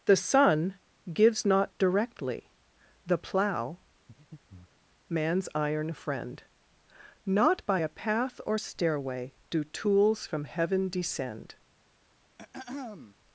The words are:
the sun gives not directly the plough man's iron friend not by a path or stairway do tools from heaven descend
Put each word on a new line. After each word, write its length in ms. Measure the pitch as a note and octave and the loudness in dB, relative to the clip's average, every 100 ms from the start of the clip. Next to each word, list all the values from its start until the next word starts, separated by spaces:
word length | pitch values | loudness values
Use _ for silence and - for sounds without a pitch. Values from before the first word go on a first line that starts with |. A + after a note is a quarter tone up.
the 100 | - | 6
sun 640 | F#3+ - C4 C4 D#3 F3+ - _ _ - | 4 4 4 6 4 0 -6 _ _ -8
gives 320 | E3 A3 A3 | 4 4 4
not 320 | G3+ G3 G3 _ | 2 2 2 _
directly 720 | F#3 F#3+ A#3 - B2+ A#2 _ _ _ _ _ _ | 2 2 -2 -4 -6 -6 _ _ _ _ _ _
the 120 | E3+ E3+ | -2 -2
plough 640 | - F#3+ G#3 C3 A#2+ F3 _ _ - - D3 D3+ _ F#2 F2+ _ _ _ _ | 0 0 0 -2 -4 -10 _ _ -20 -20 -20 -20 _ -20 -20 _ _ _ _
man's 400 | E3 D#3 F3+ F#3+ D3+ | -2 0 -2 -2 -2
iron 380 | D3+ D3+ D#3 | 0 -2 -4
friend 500 | D#3 - C3+ A#2+ D#3 - _ _ _ _ - - _ - | -6 -4 -4 -6 -10 -18 _ _ _ _ -20 -20 _ -2
not 400 | F#3+ C4+ F#4 - | 2 4 2 0
by 140 | F#3+ | 0
a 120 | D#3 | -2
path 520 | - A3 G#3+ B3+ - | -4 -2 -2 -2 -6
or 140 | - G#3+ | -4 -4
stairway 800 | - - E3 D3+ C3+ B2+ B2+ _ _ | -4 -2 0 0 -2 -6 -8 _ _
do 140 | E3 | -4
tools 640 | D3+ - G#3 G3+ G#3 A3 - | -4 -4 2 4 4 2 -4
from 200 | D3+ D3 | -6 -4
heaven 420 | F3 E3+ F#3+ F#3+ | -4 0 0 0
descend 680 | F3+ F3 - C3 A2+ - - _ _ _ _ _ _ _ - G3 B3 C4 C#4+ B3 G3 A2 G2 _ | -2 -4 -4 -6 -6 -14 -20 _ _ _ _ _ _ _ -20 -16 -14 -10 -10 -10 -12 -16 _ _